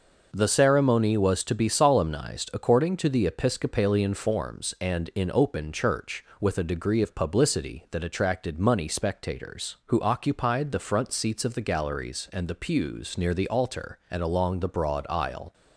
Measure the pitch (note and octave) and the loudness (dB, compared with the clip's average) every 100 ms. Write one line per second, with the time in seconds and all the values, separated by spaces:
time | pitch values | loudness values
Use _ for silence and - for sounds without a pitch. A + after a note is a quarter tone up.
0 | _ _ _ F#2+ G#2+ - C3+ C#3 C#3 A#2 | _ _ _ 0 2 6 6 6 6 4
1 | A2 A2 F#2+ F#2 - A2 A2 - D3 B2+ | 4 4 4 2 -2 0 0 4 4 6
2 | D#2+ D2+ A#1+ - - - - B2 E3 F#3 | 2 -2 -8 -10 -8 -4 4 4 4 0
3 | D#3 C3 F2 - B2+ - - - G2+ G2+ | 0 2 0 0 -2 0 -4 0 2 2
4 | G2 G2 - G#2+ B1 G#1+ - - F#2 F2 | 2 0 -2 -2 -4 -8 -10 -4 -2 -2
5 | E2 - F2+ A2+ C#3+ D#2 D#2 - A#2+ C2+ | -2 -2 0 2 2 0 -6 -2 0 0
6 | - - - - G2 F#2+ E2+ E2+ G2+ A2+ | -6 -14 -14 -2 0 0 -2 -2 0 2
7 | G#2 - D2+ G2+ D3 F2 C2+ C#2+ _ E2+ | 0 -2 0 4 2 2 -6 -12 _ -6
8 | E2 - F#2+ F2+ F2 D#2+ G#2 A#2 D#2+ - | -6 -2 0 0 -4 0 2 2 -2 -2
9 | G#2 - - C2+ - - - - - A#2 | -2 -4 -8 -8 -10 -12 -12 -12 -2 0
10 | G#2 A#2+ C#3+ - A#2+ A#2+ D3 - - G#2 | 0 -2 -2 -2 -2 0 -2 -6 0 -2
11 | C3+ - A2+ A2 B2 A#2+ G#2 E2 D2 C#2+ | 0 -2 -4 -2 -4 -4 -2 -2 -2 -4
12 | B1 - - F#2+ E2+ E2+ - D#3 D2+ A1+ | -6 -10 -8 -6 -4 -6 -2 0 0 -6
13 | - - F2 F2 F#2+ A#2 B2 - - - | -8 -2 0 0 0 0 -2 -4 -10 -16
14 | _ F2+ E2+ F2 F2+ F#2 F2+ F2 D2+ D2 | _ -4 0 0 0 0 -2 0 0 -2
15 | - E2+ C2+ C2 F2 _ _ | -2 -4 -4 -6 -14 _ _